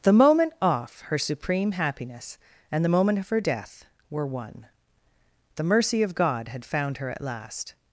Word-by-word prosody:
The 195 - +7
moment 305 +7 +8
off 150 -10 0
her 150 - -1
supreme 185 +9 -1
happiness 135 -8 -5 0.3
and 155 +2 0
the - - +2
moment 190 +4 +4
of 195 - -7
her 225 0 +2
death 220 - -4 0.2
were 150 -1 -3
one. 125 -5 -9 0.9
The - - -5
mercy 220 +5 +3
of 195 -5 -2
God 135 -10 0
had 120 +1 -10
found 140 -2 -3
her 135 -2 -5
at 125 - -9
last. 120 -5 -8
155 Hz, 175 wpm, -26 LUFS, 130-200 Hz, 0.9 s, moment